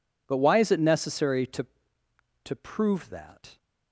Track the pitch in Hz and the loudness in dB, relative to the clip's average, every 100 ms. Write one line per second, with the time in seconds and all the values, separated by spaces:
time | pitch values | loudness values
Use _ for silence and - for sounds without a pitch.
0 | _ _ _ 135 143 208 214 170 156 156 | _ _ _ 0 4 4 2 2 4 2
1 | 156 - 147 131 127 - 127 _ _ _ | -2 -4 -2 -2 -4 -8 -10 _ _ _
2 | _ _ _ _ - 139 - - 214 190 | _ _ _ _ -12 -12 -10 -2 0 0
3 | 110 87 78 - - _ _ _ _ | -6 -18 -18 -20 -20 _ _ _ _